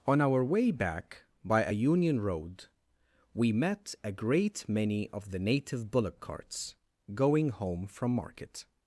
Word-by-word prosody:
On 140 +2 +6
our 135 -3 +4
way 220 - +3
back, 95 - -5 0.2
by 110 0 +4
a 105 - -1
Union 150 +5 +3
Road, 90 -3 -5 0.7
we 115 +1 +3
met 200 - -1
a 105 - -5
great 150 - 0
many 105 -1 -1
of 100 -1 -11
the 95 - -5
native 120 +1 -1
bullock - - 0
carts - - -9 0.4
going 145 +3 +4
home 95 -4 -5
from 120 +5 -3
market. 120 -4 -6
115 Hz, 150 wpm, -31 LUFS, 100-145 Hz, 0.7 s, On